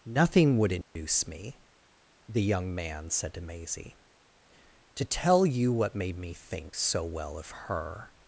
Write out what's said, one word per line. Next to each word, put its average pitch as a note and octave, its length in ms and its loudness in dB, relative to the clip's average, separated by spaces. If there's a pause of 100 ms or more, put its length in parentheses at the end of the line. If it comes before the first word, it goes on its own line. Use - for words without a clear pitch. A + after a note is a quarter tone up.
"Nothing C#3+ 520 6
would G#2+ 140 4
induce E2 560 -4
me," F2 340 -14 (640)
the A2 140 0
young F#2 320 0
man E2 380 -6
said - 240 -4
to D#2+ 60 -8
Maisie, E2+ 540 -10 (1000)
"to C3 100 -2
tell F3+ 400 4
you B2 260 4
what A2+ 220 2
made F#2 240 -4
me F2 160 -8
think D#2+ 420 -12
so - 300 -2
well D#2+ 340 -6
of D#2+ 140 -12
HER." E2+ 600 -8 (140)